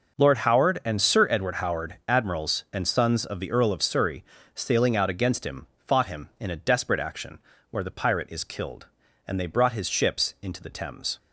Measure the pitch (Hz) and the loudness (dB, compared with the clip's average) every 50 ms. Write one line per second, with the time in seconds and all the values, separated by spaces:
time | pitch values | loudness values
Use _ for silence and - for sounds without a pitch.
0 | _ _ _ - 143 143 139 113 - 120 117 127 151 180 185 - - 117 107 101 | _ _ _ 4 6 6 6 4 4 4 6 6 4 4 0 -2 -2 -2 0 2
1 | - - - 220 208 - 117 104 95 92 85 - 92 90 85 82 82 85 - - | 2 4 6 4 4 4 2 0 0 -4 -4 -4 -2 -2 -2 -2 -4 -8 -10 -10
2 | _ - 120 127 113 98 87 78 78 78 - - - _ - 98 90 - - - | _ 2 2 2 2 0 -4 -2 -2 -2 -4 -4 -6 _ -6 -4 -4 0 2 2
3 | 120 117 117 113 - - 101 87 92 - - 123 120 107 95 82 - - - 143 | 2 4 2 0 -2 -4 -6 -8 -6 -2 0 2 2 2 2 0 -2 0 0 0
4 | 107 87 71 - - _ - - - _ _ - - - 123 113 123 123 113 104 | 0 0 -2 -6 -14 _ -20 -20 -20 _ _ -10 -2 0 2 2 4 2 2 2
5 | 98 95 92 92 120 123 120 - - 76 67 65 - _ _ _ _ - 139 131 | 0 0 0 0 0 0 0 -2 -4 -8 -10 -10 -14 _ _ _ _ 2 2 2
6 | 123 - 87 76 73 - _ _ 120 95 87 78 - - 123 120 - - 107 73 | 2 0 -6 -10 -12 -16 _ _ -6 -6 -6 -4 0 0 0 0 2 -2 -2 -2
7 | 71 80 - - - - - - _ _ _ _ _ _ - 110 90 92 - - | -2 -6 -8 -10 -14 -14 -14 -20 _ _ _ _ _ _ -6 -6 -6 -6 -8 -2
8 | - 123 104 87 82 - 82 80 - _ - - 92 69 60 50 - _ _ _ | 0 0 0 0 -2 -6 -8 -10 -8 _ -8 -8 -8 -8 -8 -14 -18 _ _ _
9 | _ _ _ _ _ - 98 95 90 85 - 120 123 123 113 113 92 - - - | _ _ _ _ _ -6 -4 -4 -4 -2 2 2 2 2 2 -2 -6 -4 -2 0
10 | - 92 - - - - - _ - 95 87 - 82 78 - - 85 73 58 - | 0 0 0 0 -4 -4 -4 _ -10 -8 -8 -8 -12 -14 -10 -8 -10 -10 -10 -8
11 | - - - _ _ _ | -8 -8 -8 _ _ _